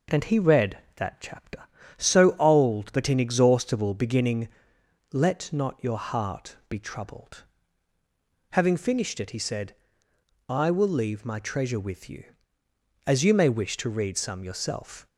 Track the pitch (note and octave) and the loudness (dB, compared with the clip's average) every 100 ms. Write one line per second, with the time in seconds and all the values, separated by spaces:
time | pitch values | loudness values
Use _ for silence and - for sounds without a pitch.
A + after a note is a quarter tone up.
0 | - D3+ - A3+ E3+ D3 G#2 - _ - | -2 -2 0 2 6 4 4 -4 _ -8
1 | F#2+ - - - _ - - _ - - | -8 -8 -18 -18 _ -18 -18 _ -20 -6
2 | - F#3+ F#3 - D3+ D3+ C3 G#2 G#2 C3+ | 2 6 6 6 6 6 4 0 -4 -4
3 | C3 C3 A#2+ A#2+ B2 B2 - A#2 G#2 G2 | 0 0 0 4 6 6 2 -2 -2 -2
4 | A#2+ B2+ B2 A#2 A2+ _ _ _ _ _ | 0 0 0 -2 -6 _ _ _ _ _
5 | _ C3 E3+ F3+ - D3 C3 - B2 A2 | _ 0 0 0 -6 -4 -4 -4 -6 -6
6 | - A#2+ G2+ F2+ - - _ G#2+ - - | -4 -4 -4 -8 -14 -20 _ -10 -8 -12
7 | G2+ - - - _ _ _ _ _ _ | -12 -16 -20 -20 _ _ _ _ _ _
8 | _ _ _ _ _ - F3+ F3+ - B3+ | _ _ _ _ _ 0 2 0 -2 -2
9 | F#3+ - G2+ A2+ - G#2+ G2 _ _ _ | -4 -6 -8 -8 -8 -6 -8 _ _ _
10 | _ _ _ _ - C3 D#3+ F3 G3+ D3+ | _ _ _ _ -8 -2 0 2 0 0
11 | G#2+ G#2 A#2+ G#2+ - C#3+ B2+ A#2 G2 F#2 | -2 -4 -8 -8 -6 -4 -2 -4 -6 -10
12 | - - - _ _ _ _ _ _ _ | -14 -18 -18 _ _ _ _ _ _ _
13 | - C3+ F3+ G#3+ D#3 A2+ G2 - B2 G#2+ | 0 2 4 4 4 2 -4 -6 -6 -4
14 | G2+ F#2+ - F#2 F#2 - - A#2+ - - | -4 -4 -8 -8 -10 -8 -8 -8 -12 -20
15 | _ | _